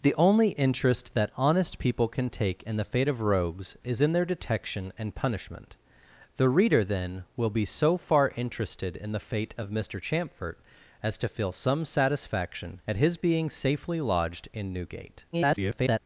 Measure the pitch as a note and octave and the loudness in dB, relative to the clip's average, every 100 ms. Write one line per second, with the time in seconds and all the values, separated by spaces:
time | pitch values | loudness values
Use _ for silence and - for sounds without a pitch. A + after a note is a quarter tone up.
0 | C#3+ D3 F3 G#3+ A3 - C3+ B2+ B2+ A#2+ | 2 6 6 6 4 4 2 4 2 2
1 | - B2 B2 - C3+ F3 E3+ - B2 A#2+ | 0 0 0 2 2 2 0 0 -2 2
2 | A#2 - B2+ - G2+ F2+ A2 G#2+ G2+ B2+ | 0 0 -4 0 -2 -2 -4 -4 0 0
3 | C3+ B2 G#2+ G2 F2 F2 F#2+ - B2 A#2 | 0 0 2 2 2 -2 -12 -10 -6 2
4 | D3+ E3+ F3 F3+ - - - G2+ F#2 - | 2 2 0 -4 -2 -2 -2 -6 -8 -6
5 | G#2+ - C3 G#2 - - - - _ _ | -8 -2 -2 -2 -8 -14 -14 -20 _ _
6 | _ - - - C3 C#3 A3 C#3+ F#2+ G2 | _ -20 -20 0 4 4 4 4 4 -2
7 | F2+ F#2 - - A2+ G#2+ G2+ - D3+ F3 | -2 -8 -10 -4 -2 0 -2 0 0 0
8 | - D3+ C#3 - B2 - - - F#2 F2 | 2 2 2 0 -6 -4 -6 -4 -8 -6
9 | G#2+ G#2+ - A2 G#2+ - G2+ G#2+ - G#2+ | -6 -6 -4 -4 -4 -6 -4 -4 -4 -8
10 | - D#3+ E3 - E2+ E2 _ - - _ | -4 -4 -4 -8 -10 -10 _ -20 -20 _
11 | A2 - A2+ - G2 - B2+ D3 D#3 D3 | -6 -2 -4 -2 -4 0 0 0 0 2
12 | C3+ C#3+ - G2 F2 - F2 F2+ - G2 | 2 0 -2 -4 -4 -8 -10 -10 -4 2
13 | D#3 F3 F3 D#3+ D#3+ - C3 D3 - E3 | 2 2 0 0 -2 0 0 0 -4 -4
14 | B2+ F2+ E2 E2 - A2 G2 F2+ E2+ - | 0 2 0 -4 -10 -6 -6 -4 -6 -10
15 | - - - E3+ F3 - G2 - C3 A2 | -14 -18 -6 0 2 2 -2 0 0 2